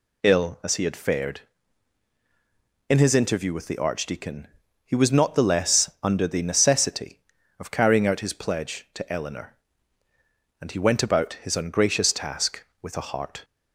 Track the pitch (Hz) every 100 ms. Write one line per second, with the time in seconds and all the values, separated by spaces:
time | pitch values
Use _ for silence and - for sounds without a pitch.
0 | _ _ 104 92 87 - 85 - 87 -
1 | - 73 69 69 _ _ _ _ _ _
2 | _ _ _ _ _ _ _ _ _ 139
3 | 139 131 117 104 95 82 - 85 76 -
4 | - 87 87 73 - _ _ _ _ 127
5 | 127 139 151 - 110 87 - - - _
6 | 98 95 90 90 85 82 - 139 - -
7 | - _ _ _ _ _ 92 - 113 110
8 | 101 95 101 - - 82 78 - _ -
9 | - 87 73 65 - _ _ _ _ _
10 | _ _ _ _ _ _ 87 95 101 120
11 | 113 87 82 - 95 90 85 107 104 -
12 | 104 - 78 67 - - _ _ 92 -
13 | - 67 71 - - _ _